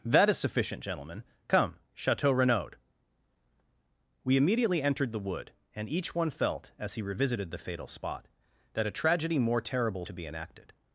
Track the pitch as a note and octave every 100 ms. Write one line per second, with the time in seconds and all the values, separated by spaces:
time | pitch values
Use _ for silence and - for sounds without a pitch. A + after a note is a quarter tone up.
0 | A2+ C#3+ G#3 F#3 B2+ B2+ A2 D#2 G2 E2
1 | D2 F#2 - _ - F#3 G2 - _ -
2 | - A#2 C#3+ B2+ B2+ A2 D2+ - _ _
3 | _ _ _ _ _ _ _ _ _ _
4 | _ _ C3 C3 D3+ A#3 A3+ F3 C#3+ C3+
5 | C3 A2 G2 E2 - _ _ G#2 G#2+ E3
6 | - E3+ D#3+ - A2+ D2 - - G#2+ -
7 | G2 G2 C3 A2+ F2+ E2+ - E2 C#2 -
8 | F2 C#2 - _ _ _ _ - G#2+ -
9 | D#3+ E3+ E3 D#3+ A#2 A#2+ - C3 A#2 F#2+
10 | F2 F#2 D#2+ D#2+ D#2+ - - _ _